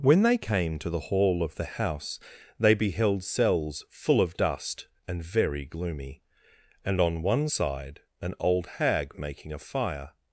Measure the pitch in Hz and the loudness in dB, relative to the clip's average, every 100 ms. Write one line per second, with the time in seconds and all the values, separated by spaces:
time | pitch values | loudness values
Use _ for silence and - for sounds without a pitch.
0 | 139 175 226 240 - 101 85 80 85 80 | 6 6 6 2 0 0 0 -2 -4 -4
1 | - 95 98 87 80 - 82 - 104 73 | 0 2 4 4 -2 -4 -8 -4 -4 -4
2 | - - - - - _ 107 107 107 80 | -8 -12 -16 -20 -20 _ 4 4 2 2
3 | 110 98 - - 113 87 76 73 - - | 0 0 -2 0 2 2 0 -8 -14 -6
4 | - 127 90 - 90 71 - - - _ | 2 4 2 0 -2 0 -8 -12 -16 _
5 | - 87 82 110 87 71 69 82 87 76 | -8 -8 -2 0 0 -2 -6 -6 -4 -6
6 | 67 67 _ _ _ _ _ _ - 92 | -10 -14 _ _ _ _ _ _ -2 2
7 | 85 82 87 123 151 - 76 69 69 71 | 2 2 0 0 0 -2 -2 -2 -8 -16
8 | _ _ 87 - 87 90 87 - 147 90 | _ _ -8 -2 0 0 -2 -2 0 0
9 | 71 92 73 73 78 76 - 135 110 73 | -2 -8 -8 -8 -10 -10 -8 -4 -4 -6
10 | 69 _ _ | -10 _ _